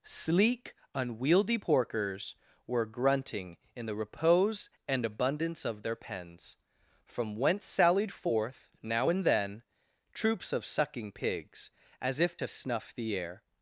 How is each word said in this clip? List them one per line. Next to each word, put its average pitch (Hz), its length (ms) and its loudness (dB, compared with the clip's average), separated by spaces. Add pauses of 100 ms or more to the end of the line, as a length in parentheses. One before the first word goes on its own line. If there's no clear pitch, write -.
Sleek 214 680 2 (220)
unwieldy 143 640 2
porkers 110 800 0 (320)
were 120 180 0
grunting 117 680 -2 (180)
in 117 120 -8
the 107 100 -4
repose 175 720 2 (160)
and 127 180 0
abundance 147 600 -2
of 107 180 -4
their 113 140 -2
pens, 87 600 -12 (480)
from 110 300 -4
whence 151 300 0
sallied 190 480 2
forth, 117 580 -2 (100)
now 117 300 0
and 180 160 0
then, 107 380 2 (500)
troops - 400 0
of 123 140 -2
sucking 113 460 -2
pigs, - 580 -4 (320)
as 127 180 -2
if 170 180 2
to 131 120 -4
snuff - 480 -4
the 110 200 -2
air. 90 280 -6 (180)